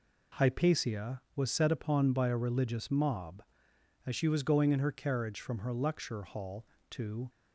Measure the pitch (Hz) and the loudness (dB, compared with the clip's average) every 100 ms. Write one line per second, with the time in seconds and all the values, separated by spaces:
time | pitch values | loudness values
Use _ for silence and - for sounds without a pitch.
0 | _ _ _ - 135 - 175 165 123 104 | _ _ _ 2 2 4 4 4 0 -4
1 | 110 131 _ - 135 - 156 156 - 147 | -6 -8 _ -4 -2 2 2 2 2 4
2 | 139 131 123 120 120 123 123 113 - 139 | 4 4 2 2 0 0 0 -2 0 0
3 | 151 104 82 95 - _ _ _ _ _ | 2 -2 -6 -12 -20 _ _ _ _ _
4 | - 127 160 151 135 147 147 139 143 - | -8 -2 0 0 2 4 4 4 0 -2
5 | 143 123 113 101 - 120 117 120 147 151 | -4 -2 -4 -8 -6 -4 -4 -2 -2 -4
6 | - 110 95 110 95 101 - _ _ - | -8 -8 -8 -8 -8 -10 -14 _ _ -8
7 | 107 110 127 _ _ | -6 -6 -8 _ _